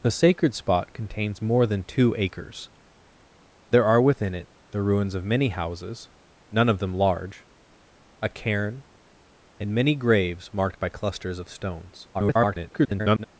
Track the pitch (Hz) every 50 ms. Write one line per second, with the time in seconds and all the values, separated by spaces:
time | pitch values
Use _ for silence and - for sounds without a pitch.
0 | - 120 - - - 170 180 - - 143 110 - - - 90 90 - - - -
1 | 110 101 - 107 104 104 101 - 110 110 117 123 123 104 104 98 90 - - -
2 | 123 120 - 110 101 90 - - - 107 - - - - - _ _ _ _ _
3 | _ _ _ _ _ _ _ _ _ _ _ _ _ _ 120 120 110 107 113 120
4 | 123 139 135 - 107 95 90 87 87 _ _ _ _ _ - 104 101 101 101 101
5 | 101 98 95 92 90 101 113 131 139 117 87 90 85 85 87 90 87 95 117 -
6 | - - _ _ _ _ _ _ _ _ 104 110 120 120 104 92 101 92 92 92
7 | 98 98 90 87 90 95 - - - _ _ _ _ _ _ _ _ _ _ _
8 | _ _ _ _ 110 110 - - - 113 104 101 104 104 117 135 135 _ _ _
9 | _ _ _ _ _ _ _ _ _ _ _ _ 104 104 104 117 127 147 151 139
10 | 123 117 113 101 92 87 87 87 - - - 101 95 92 - _ 92 90 - -
11 | - 101 92 - - 92 90 90 87 - - - - 98 90 82 85 90 - -
12 | - _ _ 95 104 101 - 113 120 104 98 90 82 - - - - - 104 95
13 | 107 104 107 104 214 _ _